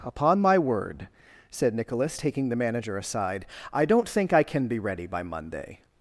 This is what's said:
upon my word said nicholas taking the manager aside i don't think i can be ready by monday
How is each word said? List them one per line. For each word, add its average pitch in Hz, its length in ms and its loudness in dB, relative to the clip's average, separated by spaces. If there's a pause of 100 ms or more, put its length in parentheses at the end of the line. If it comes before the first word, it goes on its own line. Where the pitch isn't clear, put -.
upon 165 360 2
my 190 180 6
word 95 500 0 (420)
said 120 240 0
nicholas 120 440 -2
taking 135 340 -2
the 120 60 0
manager 113 420 -2
aside 98 480 -4 (280)
i 147 120 2
don't 226 240 4
think 190 260 0
i 156 100 8
can 135 240 0
be 113 120 -2
ready 95 280 -4
by 90 160 -4
monday 80 560 -10 (220)